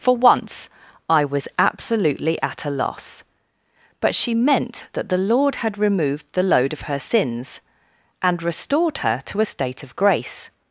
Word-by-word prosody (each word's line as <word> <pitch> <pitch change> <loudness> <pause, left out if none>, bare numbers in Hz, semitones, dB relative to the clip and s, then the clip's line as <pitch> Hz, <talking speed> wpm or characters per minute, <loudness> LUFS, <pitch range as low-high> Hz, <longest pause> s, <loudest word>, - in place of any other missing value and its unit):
For 250 0 +3
once, 245 +1 +3 0.4
I 160 -2 +4
was 140 -1 -3
absolutely 160 -7 +3
at - - -4
a 145 - -2
loss, 140 - -3 0.8
but - - +1
she 235 - +3
meant 245 +5 +1
that 210 - -5
the 185 - +1
Lord 240 +9 +2
had 220 -3 -3
removed 170 -9 0
the 185 - +2
load 135 -7 +2
of 155 - -9
her 140 -2 -4
sins, 130 - 0 0.6
and 180 -2 +1
restored 285 - 0
her 115 +3 -1
to 210 - -3
a - - +4
state 130 -11 -2
of 130 - -16
grace. 200 +1 +1
180 Hz, 165 wpm, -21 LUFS, 140-225 Hz, 0.8 s, I